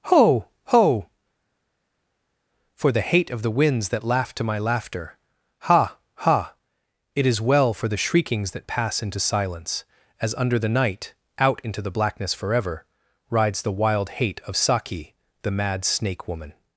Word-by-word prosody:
Ho! 365 - +6 0.2
Ho! 220 - +4 1.7
for - - +2
the - - +1
hate 175 0 +3
of 120 -3 -6
the 115 - 0
winds 125 -5 +2
that 110 - -2
laugh 125 +3 -1
to - - -4
my 110 -1 -2
laughter! 115 +1 -4 0.4
Ha! - - +4 0.2
Ha! - - +1 0.6
it 140 -1 +1
is 115 -4 +2
well 130 -1 +4
for 115 - -4
the 105 -2 -3
shriekings 115 - +1
that - - -11
pass - - -2
into 100 -2 -5
silence, 90 -5 -1 0.4
As 115 0 -1
under 125 -2 +1
the 110 -1 -1
night, 115 -4 -1 0.3
out 135 0 +3
into 105 -4 -7
the 100 - -5
blackness 100 -2 -1
forever, 95 -6 -3 0.4
Rides 110 -3 +1
the 105 - -2
wild 105 -1 0
hate 110 -9 -3
of - - -6
Saki, - - 0 0.3
the 100 - -3
mad 100 -1 -2
snake 95 -2 -1
woman! 80 -4 -9
110 Hz, 155 wpm, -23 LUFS, 100-125 Hz, 1.7 s, Ho